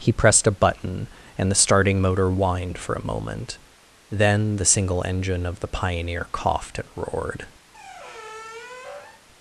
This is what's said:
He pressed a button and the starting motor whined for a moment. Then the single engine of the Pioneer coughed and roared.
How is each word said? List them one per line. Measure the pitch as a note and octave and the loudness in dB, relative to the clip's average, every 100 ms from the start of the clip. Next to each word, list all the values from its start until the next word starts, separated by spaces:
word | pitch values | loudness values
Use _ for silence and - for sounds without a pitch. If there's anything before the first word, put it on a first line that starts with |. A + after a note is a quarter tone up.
He | - | 2
pressed | - A2 - A2 | 6 6 6 4
a | |
button | G2 G2 - F#2+ F#2+ A2 - - - | 4 2 2 -8 -6 -8 -12 -12 -2
and | G2 | 0
the | |
starting | G2 - G2 G2 G2 | 2 6 6 6 4
motor | F#2 F#2 F#2 | 2 4 2
whined | F#2+ F#2 F2+ F2+ F2 | 2 0 0 -6 -8
for | - | -6
a | - | -6
moment. | G#2 G#1+ G#1+ G#1 A#2 - - - _ _ _ | -4 -4 -6 -8 -10 -14 -18 -20 _ _ _
Then | G2+ G#2 G#2 G#2+ | 2 4 4 2
the | G#2 | 2
single | - - F#2+ F2+ | 2 2 2 0
engine | F2+ F#2 F#2 F2+ | -2 -2 -2 -2
of | F2 F2 | -4 -6
the | - | -8
Pioneer | - F#2 F2 E2+ E2+ - | -4 -2 -2 -4 -6 -6
coughed | - - E2 - - | -2 -2 -2 -6 -10
and | - - | -10 -8
roared. | - - - - - - _ G#5+ G5 F#5 - A4+ A4 A4 A4+ A4+ A#4+ B4+ C5+ C#5+ D5 - - - | -6 -4 -6 -8 -14 -20 _ -20 -20 -18 -18 -16 -16 -14 -14 -16 -16 -16 -14 -16 -18 -20 -20 -20